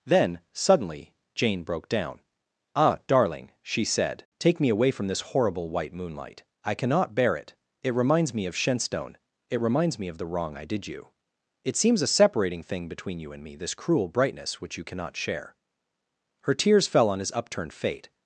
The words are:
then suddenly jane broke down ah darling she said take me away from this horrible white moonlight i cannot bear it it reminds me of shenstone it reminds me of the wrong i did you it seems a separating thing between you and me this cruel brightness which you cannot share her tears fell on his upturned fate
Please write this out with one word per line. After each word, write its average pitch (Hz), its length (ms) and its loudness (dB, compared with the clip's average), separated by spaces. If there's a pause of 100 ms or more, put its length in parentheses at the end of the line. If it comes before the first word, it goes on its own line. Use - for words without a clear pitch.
then 123 340 4 (120)
suddenly 87 600 0 (220)
jane 101 280 0
broke 82 240 -6
down 82 340 -2 (540)
ah 143 300 4
darling 85 460 2 (100)
she - 240 -2
said - 400 -2 (140)
take 170 200 2
me 143 100 4
away 113 200 4
from 110 180 -2
this 95 220 -4
horrible 92 400 0
white 82 240 -4
moonlight 82 500 -10 (200)
i 107 100 -2
cannot 127 420 0
bear 117 200 4
it - 180 -12 (300)
it 131 100 -2
reminds 135 400 4
me 104 140 -2
of 87 80 -6
shenstone 85 600 -2 (320)
it 120 120 -2
reminds 123 380 2
me 95 80 -6
of 82 100 -8
the 87 80 -4
wrong 82 320 -4
i 73 80 -12
did 104 220 -6
you 71 220 -12 (540)
it 127 120 -4
seems 220 260 2
a 135 60 0
separating 95 560 2
thing 87 240 -6
between 85 320 -8
you 76 120 -10
and 73 120 -12
me 73 120 -14
this 82 200 -8
cruel 131 320 0
brightness 120 520 -2
which 87 160 -10
you 87 80 -8
cannot 87 320 -8
share - 400 -6 (840)
her 139 140 0
tears 208 320 6
fell 120 220 4
on 95 100 0
his 98 140 -4
upturned 98 400 -6
fate 76 360 -4 (160)